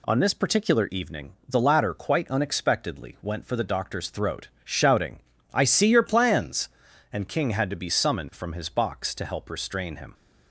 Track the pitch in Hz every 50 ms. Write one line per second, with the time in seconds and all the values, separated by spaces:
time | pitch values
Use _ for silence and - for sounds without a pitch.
0 | - - 110 120 175 202 - _ - - - 220 - - 156 113 101 - - 95
1 | 85 82 82 76 71 71 - _ _ - 123 123 120 139 151 156 117 92 80 -
2 | - - 139 170 - - 135 135 147 143 - - - - 120 - - 90 76 71
3 | - - - _ - 101 107 95 - - 127 113 110 95 98 92 95 - - 92
4 | 85 - - 101 104 92 71 - - - _ _ _ - - - - 139 131 101
5 | 87 67 53 - _ _ _ _ _ _ - 127 139 131 - - 208 214 233 240
6 | 226 - 214 233 240 240 202 131 85 67 - - - - _ _ _ - - -
7 | _ _ - 107 98 - - 160 147 123 104 104 107 92 95 87 92 85 - -
8 | - 151 127 90 76 69 - - 90 85 82 87 82 - - 123 113 98 73 -
9 | - - - - 98 - 92 80 - - 82 73 - - - 95 92 85 78 73
10 | 76 - - _ _ _ _ _ _ _